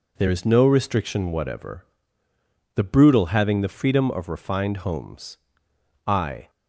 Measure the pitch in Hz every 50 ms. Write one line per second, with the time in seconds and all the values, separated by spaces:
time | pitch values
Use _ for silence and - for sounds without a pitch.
0 | _ _ _ _ 101 92 90 87 - 113 113 120 131 135 139 139 - - - 110
1 | - - - 104 92 87 82 80 73 65 57 - - 50 - 87 _ _ _ _
2 | _ _ _ _ _ _ _ _ _ _ _ _ _ _ _ - 104 92 - 135
3 | 147 151 135 113 90 82 104 110 104 101 104 101 98 95 - - - 135 131 135
4 | 135 127 - 92 87 - 80 - - - 95 95 98 101 101 98 - 95 82 71
5 | 57 50 - - - - - _ _ _ _ _ _ _ _ _ _ _ _ _
6 | _ 104 101 95 85 71 65 58 - _ _ _ _